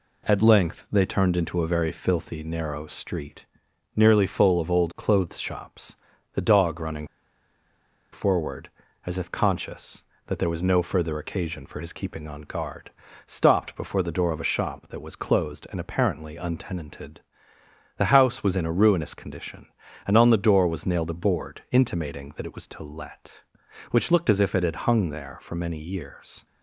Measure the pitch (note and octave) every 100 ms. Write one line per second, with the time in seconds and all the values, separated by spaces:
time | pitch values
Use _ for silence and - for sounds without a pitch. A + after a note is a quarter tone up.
0 | _ _ - G#2 A2 G#2+ E2+ - - G#2
1 | F#2 - F#2 F2 E2 F2 E2 E2+ E2 -
2 | - E2+ - D#2 D#2+ E2 D#2 D2 D#2 -
3 | - E2+ D2 - _ _ _ _ _ -
4 | A2 G#2+ F#2+ - G2 F2 E2 F2+ E2+ -
5 | - G2+ F2 - - C#2+ - - - -
6 | _ _ _ - F#2+ G#2 F2 D#2 D#2+ D2+
7 | D2+ _ _ _ _ _ _ _ _ _
8 | _ - G2+ F2+ D2+ C#2 - _ _ _
9 | - F2+ F2 - G#2 F2+ - - - -
10 | _ _ - F#2 F2 E2 F#2 F#2 E2+ F#2
11 | E2 D2+ - G2 E2+ C#2 C#2 - E2 -
12 | F2+ E2 D2+ D2 D2+ E2+ D2+ - - _
13 | - - _ - D#3 F#2+ - - F2+ G2
14 | F2 E2 F2 D#2+ E2 - F2 C2+ - D#2
15 | D#2 - - A2 D#2 D2 - F#2 - -
16 | A#2+ C#2+ D#2 D#2 F2 E2 - F#2 D2+ -
17 | D2 D#2 _ _ _ _ _ _ _ -
18 | F#2+ C3+ C3 - G2+ F2+ E2 E2+ G#2+ F2+
19 | D2+ - D2 D2 - - - _ - -
20 | - G#2+ A#2+ A2 G#2+ G2 F2+ E2 G2 F2
21 | E2 E2 G2+ E2+ D2 - _ B2+ B2+ F2
22 | D2 C#2+ C#2 - D#2+ - - - D2+ D2+
23 | D2 - - - _ _ _ - - A#2+
24 | - E3+ - G2 G2 G2 F2 E2 - A#2
25 | E2+ D2 C#2 B1+ - E2+ F2 D#2+ D#2+ F#2+
26 | C#2 - - - _ _